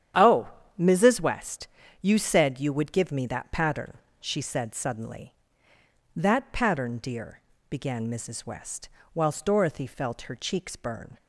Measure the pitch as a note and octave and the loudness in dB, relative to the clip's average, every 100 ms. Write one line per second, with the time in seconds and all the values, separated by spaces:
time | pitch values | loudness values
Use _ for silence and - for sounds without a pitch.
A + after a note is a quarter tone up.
0 | _ F3+ A3 D3+ G2+ - _ - F3 F#3 | _ 6 8 6 0 -18 _ 0 2 8
1 | A#3+ A3 D#3 G#2+ - - - _ - _ | 6 6 -2 -4 -10 -14 -16 _ -20 _
2 | F#3 G#3+ - F#3 C#3+ B2+ C#3+ C#3 D3 F#3+ | 2 2 4 4 4 2 -2 0 0 0
3 | F3+ C#3 B2 B2+ - - D#3+ C3 - - | 0 -2 -4 -6 -4 -2 0 -2 -10 -16
4 | _ _ - D#3 C3+ C#3+ A2+ - C3+ A2+ | _ _ -8 -6 -4 -6 -6 -6 -6 -6
5 | A#2 A2+ - _ _ _ _ _ _ _ | -10 -12 -18 _ _ _ _ _ _ _
6 | _ - F#3+ B3 - - A#3 D3+ A#2+ A#2 | _ -2 2 2 0 -2 0 0 -4 -6
7 | C3 A#2 - - _ _ _ C#3 C#3+ A#2+ | -6 -8 -10 -16 _ _ _ -8 -6 -4
8 | A2+ A#2 - A#2 - G#2+ - - - _ | -4 -6 -8 -12 -12 -12 -12 -14 -16 _
9 | _ E3 D#3 - - G#3 E3+ - C3 - | _ -2 -2 0 0 2 2 -2 -10 -6
10 | B2+ A#2 - B2+ - F#3 - - B2 A2+ | -6 -6 -12 -10 -4 -6 -6 -10 -8 -8
11 | A#2+ B2 | -14 -20